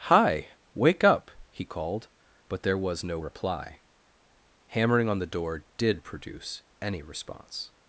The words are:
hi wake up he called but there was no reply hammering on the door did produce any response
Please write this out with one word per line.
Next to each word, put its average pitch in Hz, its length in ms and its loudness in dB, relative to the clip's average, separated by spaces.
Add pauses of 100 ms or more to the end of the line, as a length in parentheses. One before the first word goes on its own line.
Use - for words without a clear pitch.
hi 151 420 4 (260)
wake 151 300 4
up 185 280 4 (200)
he - 120 -10
called 87 440 -6 (420)
but 95 140 -4
there 95 140 2
was 92 260 -2
no 85 160 -4
reply 80 640 -6 (880)
hammering 117 400 2
on 101 100 0
the 90 80 -2
door 82 400 -4 (120)
did 107 260 2
produce - 580 -12 (180)
any 95 220 -6
response - 720 -14 (160)